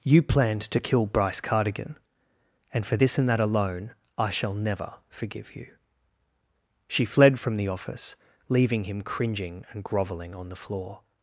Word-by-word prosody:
"You 155 Hz, +4 st, +7 dB
planned 115 Hz, -8 st, +2 dB
to 115 Hz, +2 st, -1 dB
kill 120 Hz, -2 st, +2 dB
Bryce 100 Hz, -2 st, +1 dB
Cardigan! 110 Hz, +7 st, -2 dB, 0.8 s
And 115 Hz, -, -1 dB
for 110 Hz, -, 0 dB
this 130 Hz, +3 st, +4 dB
and 130 Hz, -2 st, +3 dB
that 115 Hz, -1 st, +2 dB
alone 105 Hz, -1 st, -1 dB, 0.2 s
I 110 Hz, -, +1 dB
shall 95 Hz, +1 st, -1 dB
never 105 Hz, -1 st, -4 dB
forgive -, -, -10 dB
you." -, -, -15 dB, 1.1 s
She -, -, +1 dB
fled 140 Hz, -2 st, +7 dB
from 115 Hz, -2 st, -3 dB
the 100 Hz, -1 st, -2 dB
office, 95 Hz, -1 st, -6 dB, 0.3 s
leaving 125 Hz, -4 st, +2 dB
him 100 Hz, +1 st, -7 dB
cringing 100 Hz, -5 st, -5 dB
and 105 Hz, -, -10 dB
grovelling 90 Hz, -4 st, -4 dB
on 90 Hz, -1 st, -12 dB
the 90 Hz, -, -12 dB
floor. 95 Hz, 0 st, -9 dB
105 Hz, 160 wpm, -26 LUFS, 95-120 Hz, 1.1 s, You